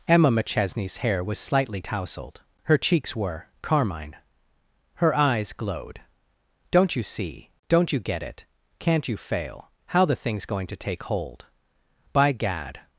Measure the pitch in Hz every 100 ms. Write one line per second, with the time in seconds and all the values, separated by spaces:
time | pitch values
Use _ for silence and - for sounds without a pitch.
0 | - 170 151 113 - - 98 - 95 -
1 | 120 95 92 104 - 139 135 101 - 104
2 | 90 - 62 - _ _ - 151 - 165
3 | - 117 95 80 - _ - 151 113 78
4 | 76 - _ _ _ _ _ _ _ -
5 | 165 143 143 117 104 - 107 82 57 -
6 | _ _ _ _ _ _ _ 175 190 131
7 | - - 95 - - _ _ 165 175 131
8 | 104 85 - - - _ _ _ - 160
9 | - 104 - 95 73 50 - _ _ 180
10 | 175 131 120 104 - 98 92 95 - 90
11 | - 104 71 60 - _ _ _ _ _
12 | _ 139 143 120 104 85 73 - _